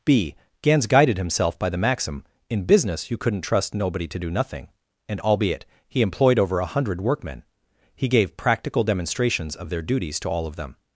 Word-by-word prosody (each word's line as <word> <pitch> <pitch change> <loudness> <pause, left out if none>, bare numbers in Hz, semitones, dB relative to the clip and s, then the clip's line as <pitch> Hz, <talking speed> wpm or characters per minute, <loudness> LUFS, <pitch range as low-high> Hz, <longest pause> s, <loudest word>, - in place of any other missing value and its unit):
B. 115 - +3 0.3
Gans 150 -5 +4
guided 130 -5 +6
himself 85 -2 -1
by 90 - 0
the 90 - -5
maxim: 90 - -1 0.2
"In 105 -5 -2
business 175 - +3
you 120 - -2
couldn't 105 -6 -1
trust 85 - 0
nobody 95 -4 -3
to - - -8
do 85 -2 -5
nothing," - - -4 0.4
and 105 -2 -5
albeit 105 -4 +1 0.2
he 130 - 0
employed 125 +4 +4
over 95 -2 +1
a 90 - -1
hundred 105 -8 -2
workmen 95 - -3 0.5
he 130 - -2
gave 115 -7 +3
practical - - +1
demonstrations 100 - -1
of - - -11
their 85 -2 -4
duties 85 - -2
to - - -5
all 85 -1 -2
of 75 - -11
them. 75 -6 -10
95 Hz, 190 wpm, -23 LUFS, 85-125 Hz, 0.5 s, guided